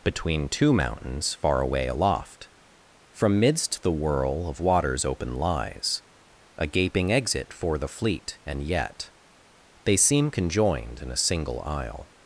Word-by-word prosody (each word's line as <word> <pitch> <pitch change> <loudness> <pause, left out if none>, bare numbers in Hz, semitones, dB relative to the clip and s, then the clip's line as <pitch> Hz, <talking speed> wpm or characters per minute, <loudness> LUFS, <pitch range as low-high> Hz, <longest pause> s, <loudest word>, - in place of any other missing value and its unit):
Between 75 -4 -2
two 145 - +4
mountains 70 - -1
far 70 -4 +1
away 65 -1 -1
aloft 65 - -1 0.6
From 100 -2 +2
midst 150 +8 +3
the 90 - +2
whirl 75 0 -1
of 75 - -9
waters 85 -7 +2
open 60 -1 -4
lies 65 - -2 0.5
A 80 - -1
gaping 90 +4 +1
exit 125 -4 +1
for 80 -4 -2
the 75 0 -5
fleet, - - -4
and 70 - -7
yet 85 +5 -4 0.7
They 100 - +4
seem 145 +9 +6
conjoined 85 - 0
in 65 - -10
a 65 - -9
single 80 -8 +1
isle. 75 -3 -8
80 Hz, 140 wpm, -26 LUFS, 70-95 Hz, 0.7 s, seem